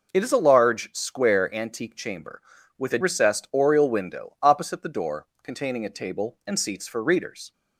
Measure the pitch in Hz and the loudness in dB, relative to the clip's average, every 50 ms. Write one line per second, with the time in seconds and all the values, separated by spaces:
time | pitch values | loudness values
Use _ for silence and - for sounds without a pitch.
0 | _ _ - 190 208 254 294 247 170 147 135 123 117 120 117 104 - - _ - | _ _ -2 -2 0 2 0 4 6 6 8 8 6 4 2 -2 -8 -12 _ -10
1 | - - _ 127 127 113 104 98 92 - - 110 113 113 - - 120 107 _ - | -10 -10 _ 0 2 4 4 4 2 -2 -4 -8 -8 -8 -10 -12 -14 -12 _ -12
2 | - 120 98 85 78 - - - _ _ - - _ _ _ _ 135 127 - 120 | -10 -10 -10 -10 -14 -18 -20 -20 _ _ -20 -20 _ _ _ _ -4 -2 -2 0
3 | 185 175 - - 120 104 104 - - _ - 135 139 147 151 147 147 135 117 104 | 0 -2 2 2 2 2 2 0 -8 _ 0 2 2 4 4 4 4 2 2 -2
4 | 92 87 73 64 50 - _ _ - 143 147 - 165 - 180 175 - 170 147 110 | -4 -6 -12 -14 -14 -16 _ _ 4 4 4 4 0 -10 -10 -10 -10 -8 -6 -6
5 | 87 78 73 76 _ _ _ _ _ - 127 - 143 135 127 120 107 98 - - | -4 -4 -6 -8 _ _ _ _ _ -14 -10 -8 -6 -6 -6 -6 -8 -8 -8 -8
6 | 113 92 90 92 104 120 _ _ _ - 202 196 - - 98 90 - - - 117 | -8 -8 -6 -6 -6 -6 _ _ _ -8 -6 -4 -4 -6 -8 -10 -12 -8 -8 -4
7 | 110 143 180 165 - - _ - - - _ _ _ _ _ | 0 0 0 0 -2 -8 _ -18 -20 -20 _ _ _ _ _